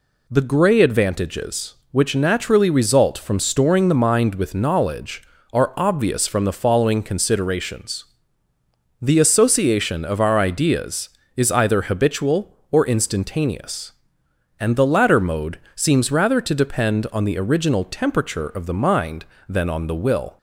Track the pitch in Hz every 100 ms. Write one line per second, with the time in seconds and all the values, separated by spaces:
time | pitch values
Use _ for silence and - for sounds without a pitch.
0 | _ _ _ 123 127 139 180 226 151 113
1 | 98 90 82 - - - - _ _ 127
2 | 143 135 151 233 - 214 202 143 110 135
3 | 107 - - 101 - - 139 185 190 143
4 | 117 117 117 95 92 95 127 180 98 67
5 | 67 - _ _ _ 120 135 - 190 170
6 | 104 - - 104 98 - 123 117 113 110
7 | - 95 - 107 92 92 - 60 - -
8 | - _ _ _ _ _ _ _ _ _
9 | 123 156 151 - 247 - 156 107 - 85
10 | 80 101 107 110 95 90 165 92 - -
11 | - _ _ - 123 120 110 107 - 95
12 | 139 - 139 170 208 _ _ 151 135 113
13 | - 98 95 160 147 80 - - - _
14 | _ _ _ _ _ _ 107 120 135 165
15 | 240 139 90 80 76 - - - - 135
16 | 120 147 208 262 - 143 139 - 113 107
17 | 110 110 101 90 95 165 160 107 92 -
18 | 269 175 - 85 76 95 85 90 156 180
19 | 82 80 - _ - 95 87 80 82 82
20 | 117 98 62 _